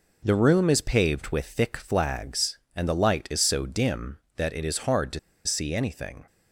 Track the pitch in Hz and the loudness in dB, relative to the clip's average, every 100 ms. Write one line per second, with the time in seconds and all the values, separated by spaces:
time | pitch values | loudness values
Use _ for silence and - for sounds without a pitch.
0 | _ _ 104 101 123 180 175 143 - 117 | _ _ 0 4 6 6 4 2 2 2
1 | 85 71 - 76 - - 117 - - 98 | 2 0 -2 -4 -4 -2 -2 -2 -2 0
2 | 85 127 - - - - _ 87 87 82 | 0 -4 -8 -4 -4 -6 _ -4 -2 2
3 | 107 85 - 78 - 71 65 73 127 65 | 2 2 -4 -2 0 0 -2 -2 -2 -2
4 | 62 71 _ - 80 - 78 - - 123 | -8 -14 _ -4 -4 -2 -4 -4 0 0
5 | 69 76 _ _ - - 73 90 127 - | -2 -8 _ _ -6 -4 -4 -2 -4 -6
6 | - - - _ _ | -12 -12 -20 _ _